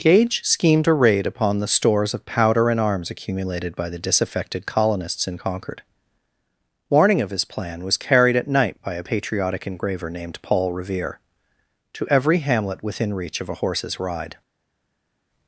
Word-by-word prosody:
Gage 215 +9 +5
schemed 155 -2 +4
a 165 - +7
raid 115 -9 +4
upon 105 -4 -1
the 105 - -3
stores 105 0 +3
of - - -11
powder 115 +1 +3
and 115 - 0
arms 100 -6 -1
accumulated 90 -2 -6
by 85 - -4
the 85 0 -9
disaffected - - 0
colonists 105 -6 0
in 90 -1 -6
Concord. 95 +1 -7 1.1
Warning - - +5
of - - -5
his - - 0
plan 85 0 -9
was 95 +2 +2
carried 125 -2 +5
at 125 - 0
night 135 -7 +1
by 100 - -6
a 85 0 -7
patriotic 100 -2 -3
engraver 95 -3 -5
named 85 -1 -10
Paul 90 -1 0
Revere 90 +1 -6 0.7
to - - -6
every 150 +5 +4
hamlet 110 -9 -2
within 105 0 -3
reach 90 -4 -5
of - - -8
a - - -8
horse's - - -2
ride. 90 -3 -6
100 Hz, 165 wpm, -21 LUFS, 90-120 Hz, 1.1 s, a